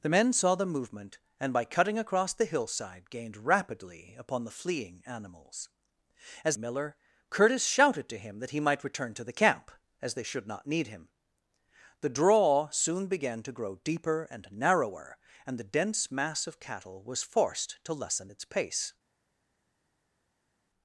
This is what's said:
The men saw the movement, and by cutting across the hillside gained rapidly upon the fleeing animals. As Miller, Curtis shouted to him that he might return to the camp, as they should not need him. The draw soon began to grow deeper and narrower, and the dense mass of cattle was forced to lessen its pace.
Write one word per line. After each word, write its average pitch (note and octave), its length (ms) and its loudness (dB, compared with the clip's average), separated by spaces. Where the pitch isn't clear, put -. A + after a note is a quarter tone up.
The D3+ 80 0
men A3 240 6
saw F#3 220 4
the F#3+ 100 -2
movement, A#2+ 540 -6
and C3+ 140 -2
by A#2+ 100 2
cutting G3 360 2
across F#3+ 340 0
the A3+ 120 2
hillside G#2+ 640 -4
gained A2+ 260 -10
rapidly G#2+ 800 -2
upon B2 280 -4
the A2 120 -12
fleeing G#2+ 480 -4
animals. F#2+ 640 -12
As D#3 140 2
Miller, B2+ 400 -6
Curtis A#3 360 6
shouted C4 420 4
to A2+ 100 -10
him G#2 220 -12
that B2 120 -6
he D3 80 -2
might D3 240 2
return C3 320 -6
to A#2+ 80 -8
the A#2+ 100 -10
camp, - 360 4
as B2+ 140 -6
they A#2+ 100 -6
should A2 240 -6
not G#2 180 -8
need D3+ 220 0
him. F2 220 -16
The D3+ 100 0
draw D3+ 600 6
soon F#3 380 -2
began C3+ 340 -2
to C3 100 -8
grow G#2 320 -6
deeper D#3+ 460 -2
and A2 200 -14
narrower, G#2+ 680 0
and C3 120 -4
the A2+ 60 -8
dense E3+ 460 0
mass C#3+ 380 -4
of - 120 -14
cattle F#2+ 420 -12
was A#2+ 200 -6
forced - 640 0
to D#3+ 100 -6
lessen G#2 380 -6
its - 140 -16
pace. - 500 -4